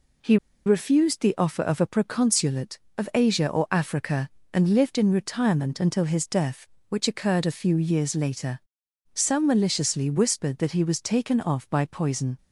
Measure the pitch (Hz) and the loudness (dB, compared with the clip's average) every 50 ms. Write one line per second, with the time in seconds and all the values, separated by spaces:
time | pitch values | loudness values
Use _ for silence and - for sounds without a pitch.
0 | _ _ _ _ _ - 220 202 _ _ _ _ _ 202 208 185 - - 277 294 | _ _ _ _ _ 4 4 4 _ _ _ _ _ 2 2 2 2 2 4 4
1 | 320 320 - - - 208 - - 175 160 - - - - 160 - 175 - - 214 | 4 2 0 0 0 0 2 2 -2 -2 0 -4 -2 -2 0 0 0 0 0 -2
2 | 202 - - 226 254 233 - - - 143 135 131 - - - _ _ - _ - | -2 -2 0 0 2 2 2 0 0 -2 -2 -2 -6 -8 -14 _ _ -12 _ -8
3 | 208 - - 247 240 226 202 - 156 143 - 156 156 _ 190 175 156 - - 147 | -8 -2 0 2 2 2 2 2 -2 0 0 -2 -2 _ 0 -2 -2 -2 -4 -6
4 | - - 151 135 139 - - - - _ - 185 175 175 202 240 277 262 - 247 | -4 -2 -4 -4 -4 -6 -10 -20 -20 _ 0 0 2 4 4 2 2 2 0 0
5 | 208 196 190 190 - - - 226 247 226 175 147 139 135 135 - 180 175 - 190 | 2 2 2 0 -2 -4 -4 0 0 2 2 0 0 -4 -4 -2 -2 0 0 0
6 | 175 156 165 165 - - - 190 156 131 131 - - _ - _ _ _ 208 214 | -2 0 -2 -2 -4 -2 -2 -2 -2 -2 -4 -8 -16 _ -20 _ _ _ -6 -4
7 | - 233 - - - 208 185 180 165 170 - - - 185 165 160 165 165 165 156 | -4 -4 -4 -2 -2 0 0 2 0 -2 -4 -2 0 0 0 2 0 0 0 0
8 | 151 143 - 156 151 139 135 - - 131 127 - _ _ _ _ _ _ _ _ | 0 -2 -2 -2 -4 -4 -4 -6 -6 -8 -8 -8 _ _ _ _ _ _ _ _
9 | _ _ _ - - - 269 294 311 294 254 214 196 185 - - 151 - - 143 | _ _ _ -6 -2 -2 0 2 2 2 2 2 2 0 0 -2 -2 -2 -2 -2
10 | 135 143 143 160 226 240 - - - 147 131 - 165 156 - 175 170 170 165 - | -2 -2 0 0 0 0 0 -4 -4 -6 -2 -2 -4 -2 0 0 0 0 -2 -4
11 | _ - 202 247 233 - 262 233 - 175 143 131 - _ - 147 147 - - - | _ -2 -2 -2 0 0 -2 0 0 0 -2 -2 -4 _ -2 -2 -2 -2 -4 -4
12 | 165 143 131 - 135 127 127 _ _ _ | -2 -2 -2 -2 -4 -4 -6 _ _ _